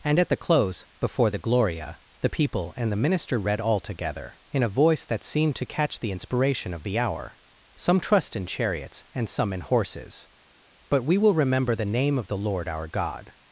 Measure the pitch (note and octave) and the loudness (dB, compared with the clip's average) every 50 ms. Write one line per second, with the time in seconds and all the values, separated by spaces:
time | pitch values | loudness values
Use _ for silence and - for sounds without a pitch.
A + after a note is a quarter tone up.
0 | - D3+ D3 E3+ F3+ - - - - - E3+ C#3+ G#2+ F#2+ F#2 - - - - - | 2 2 4 4 4 2 0 -2 2 4 4 4 4 2 -2 -6 -10 -14 -6 -4
1 | - A#2 - - A#2+ G#2+ F#2 F2+ - A2+ A#2+ B2+ A2+ F#2 E2 E2 D#2 - D#2+ - | -4 -2 2 2 2 2 2 0 0 2 2 4 4 2 0 -4 -8 -10 -12 -14
2 | - - - - - B2+ - - D3+ C3+ - G2 E2+ E2 - - A#2+ A2 G#2 G2+ | -18 -20 -8 -2 -2 -2 2 2 0 0 0 -2 -4 -4 -4 -4 -2 0 0 2
3 | A#2+ D#3+ F#3+ E3+ - - C3+ A2+ F2+ G2+ G#2 - G2+ A2+ A2 G2 - - F#2+ - | 2 2 0 0 0 -2 -2 0 0 0 -2 0 2 0 0 0 0 -6 -6 -4
4 | F2+ D#2 D2+ D#2 C2 A#1+ - - - - - C3+ B2 A2 G2 A#2+ D3+ E3 D#3+ D3+ | -4 -4 -4 -6 -10 -12 -14 -20 -16 -4 0 0 0 2 2 4 4 4 4 2
5 | - - A#2 G#2 - - - D3+ D#3 D#3 C3+ - B2+ - - - D3+ - - - | 0 -4 -4 -2 -2 -2 0 2 2 2 0 -2 -6 -6 -2 -2 -2 -2 -2 -4
6 | - G#2 F#2+ F#2 - - - B2 C3 C#3 C3+ - - G2 E2+ D#2+ D2 G2+ F#2 A2+ | -4 -4 -4 -4 -4 -2 0 2 2 2 0 -2 -4 -6 -8 -6 -6 -2 -2 0
7 | B2 G#2+ E2 D#2 A#1+ - - - - - - - - - - - - - F3+ F#3+ | 0 0 -2 -4 -8 -12 -14 -18 -20 -20 -20 -20 -20 -20 -12 -4 2 2 2 2
8 | - - A3 F#3 - - - G#2 F#2 F2 - - A#2+ G#2 F2+ D2+ C#2 - - - | 4 4 2 2 2 0 -4 -6 -4 -4 -4 -2 -2 -2 -2 -4 -6 -8 -12 -12
9 | - - - C3 A#2 - - - A#2+ G2+ F#2+ F#2 E2 - C3 A#2 G2+ - - - | -12 -8 -4 -4 -2 -2 0 -2 -2 -2 -2 -6 -2 0 0 0 0 0 -6 -10
10 | B1 - - - - - - - - - - - - - - - - - C#3+ C3+ | -10 -12 -12 -14 -14 -14 -20 -20 -20 -20 -20 -20 -20 -20 -20 -20 -4 0 0 0
11 | A#2 C#3+ F3+ G3+ G#3 G#3+ F3+ D#3+ C#3 C3 B2+ C3 C3 A#2+ A#2 G#2 G#2+ G2+ G#2 B2 | 2 2 2 4 4 4 4 4 2 4 2 2 2 0 0 0 0 0 0 0
12 | C3+ D3 D3 C3 G2+ - G#2 F#2+ G2+ G#2+ G2 F2+ E2 F2 D#2+ D#2 D#2+ D#2+ - G2+ | 2 2 0 0 -2 -2 -4 -2 0 -2 -2 -2 -2 -4 -4 -6 -6 -4 -4 -2
13 | F2+ D#2+ C2 A#1+ - - - - - - | -2 -2 -4 -8 -12 -16 -20 -20 -20 -20